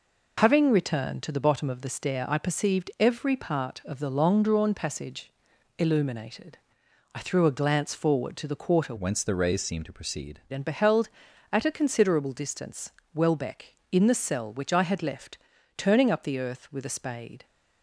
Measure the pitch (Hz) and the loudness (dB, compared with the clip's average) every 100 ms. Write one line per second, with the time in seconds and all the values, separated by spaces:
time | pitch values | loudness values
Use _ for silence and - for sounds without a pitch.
0 | _ _ _ - 220 294 294 208 - 151 | _ _ _ 2 6 6 6 4 2 -2
1 | 135 135 - 139 151 143 143 123 131 - | -2 -6 -4 2 2 2 -2 -6 -8 -6
2 | 143 131 127 151 - - 208 190 - - | -4 -4 -2 -2 -2 -2 0 0 -2 2
3 | 220 240 277 262 - 143 131 - 156 135 | 2 2 -2 -2 -2 -4 -4 -10 -12 -6
4 | 143 135 160 208 214 214 214 202 156 - | -2 2 4 4 4 2 2 -2 -4 -6
5 | 135 131 - _ _ _ _ - 165 156 | -10 -12 -18 _ _ _ _ -2 0 2
6 | 143 113 117 - 175 - _ _ _ _ | 0 -6 -12 -16 -20 -20 _ _ _ _
7 | _ 117 - 185 165 131 143 147 147 - | _ -14 -2 4 4 4 2 2 0 -2
8 | 160 139 123 - 139 147 - 170 147 113 | 2 2 0 -8 -8 -8 0 0 0 -4
9 | 92 104 - 92 90 95 - 82 80 - | -2 -2 -2 0 2 0 -4 -8 -8 -12
10 | 80 78 71 73 _ 135 139 143 214 220 | -10 -8 -10 -14 _ -8 -6 2 4 4
11 | 226 _ - _ _ 208 311 - 294 - | 0 _ -20 _ _ 0 0 0 -2 4
12 | 190 160 139 127 143 - 139 - - _ | 4 4 -2 -6 -8 -8 -10 -12 -16 _
13 | _ 151 165 156 120 - - _ _ 185 | _ 0 2 2 -4 -10 -20 _ _ 4
14 | 214 247 - 135 110 117 139 175 175 196 | 4 4 0 -4 -4 -8 0 0 2 -2
15 | 156 - - - _ _ _ - 196 226 | -2 -6 -14 -20 _ _ _ -4 4 4
16 | 262 165 - 135 127 123 - 139 123 - | 4 2 -2 -4 -4 -8 -10 -10 -8 -8
17 | 131 120 117 113 - _ _ _ | -8 -8 -12 -18 -20 _ _ _